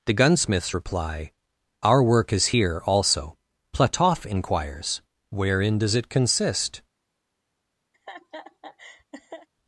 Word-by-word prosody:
The 115 - +2
gunsmiths 110 - +2
reply: 85 -4 -7 0.5
"Our 130 +2 +5
work 115 -2 +3
is 100 +3 +2
here, 90 -8 0
also. 100 0 +1 0.4
PlatofF 175 -2 +1
inquires:" 90 -7 -5 0.3
Wherein 100 +2 -1
does 110 0 0
it 120 -1 -2
consist 130 - 0
100 Hz, 85 wpm, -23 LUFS, 90-120 Hz, 0.5 s, Our